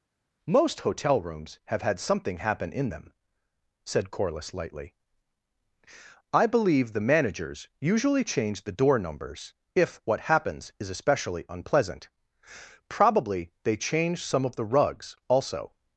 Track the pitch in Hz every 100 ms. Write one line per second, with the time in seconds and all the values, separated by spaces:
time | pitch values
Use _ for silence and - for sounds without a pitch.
0 | _ _ _ _ - 233 330 - 110 -
1 | 147 131 85 80 78 - - 104 104 90
2 | - 202 104 90 107 104 87 123 131 78
3 | - _ _ _ _ _ _ _ - 117
4 | 98 - 95 78 - 90 82 71 71 _
5 | _ _ _ _ _ _ _ _ _ -
6 | - - _ 151 220 240 208 143 117 107
7 | 107 156 123 82 73 73 - _ 139 220
8 | 277 277 - - 107 104 - 92 135 127
9 | 87 76 67 73 - _ _ 180 165 -
10 | - 107 - 160 - 73 - _ 98 92
11 | - 139 - 85 - 90 - 151 95 71
12 | - _ _ _ _ - - - _ -
13 | 214 214 113 95 85 _ 113 107 - 160
14 | 165 175 - 135 131 - 107 135 101 71
15 | - - _ 131 - 78 50 _ _